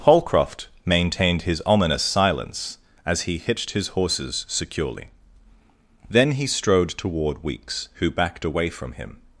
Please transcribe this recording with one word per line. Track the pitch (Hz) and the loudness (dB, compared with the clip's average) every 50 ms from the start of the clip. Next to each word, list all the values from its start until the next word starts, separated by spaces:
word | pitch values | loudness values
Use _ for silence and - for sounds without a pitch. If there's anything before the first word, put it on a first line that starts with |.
Holcroft | - 147 156 170 165 - - 82 69 - - - - - - - _ | 8 8 6 6 4 2 2 2 2 0 -4 -18 -18 -20 -20 -8 _
maintained | 90 90 87 87 87 - - 95 90 87 82 82 | 2 2 4 2 0 0 2 2 2 2 0 0
his | 87 82 78 - | -2 -2 -2 2
ominous | - 107 104 90 80 71 69 | 4 4 4 4 2 0 0
silence | - - - 98 95 98 80 64 50 - - - - - - _ _ _ _ _ _ | -2 0 2 4 4 4 2 0 -6 -10 -10 -12 -12 -12 -12 _ _ _ _ _ _
as | 80 87 85 | -4 -4 -2
he | - 92 87 | -2 -4 -6
hitched | 82 - - 117 - - - | -4 -2 -4 -4 -4 -6 -4
his | - 104 92 - | -4 -4 -4 -2
horses | - 95 92 85 - - 67 64 - - - | -2 -2 0 0 -2 -4 -6 -8 -8 -10 -8
securely. | - - - - - - - 78 65 55 50 - - - _ _ _ - - _ - - _ _ _ _ _ _ _ _ _ - - | -6 -6 -6 -6 -4 -4 -4 -4 -4 -6 -10 -14 -16 -20 _ _ _ -20 -20 _ -20 -20 _ _ _ _ _ _ _ _ _ -16 2
Then | 98 117 131 151 139 | 4 4 4 4 2
he | 135 143 | -2 -2
strode | 127 - - - 107 95 92 90 82 | -2 -4 -2 2 4 4 4 4 2
toward | - - - 98 82 80 78 76 71 - - | -2 -6 -6 -4 -2 -2 -2 -2 -2 -4 -6
Weeks, | 76 62 - _ - - - - - _ | -6 -6 -6 _ -10 -10 -10 -10 -12 _
who | - - 82 | -2 -2 -2
backed | - - 87 82 - - - | 0 0 -2 -2 -2 -6 -6
away | 82 73 85 85 82 | -4 -2 0 -2 -2
from | - - - 64 - | -4 -8 -12 -12 -10
him. | - - - - - _ - _ _ | -12 -14 -14 -16 -20 _ -20 _ _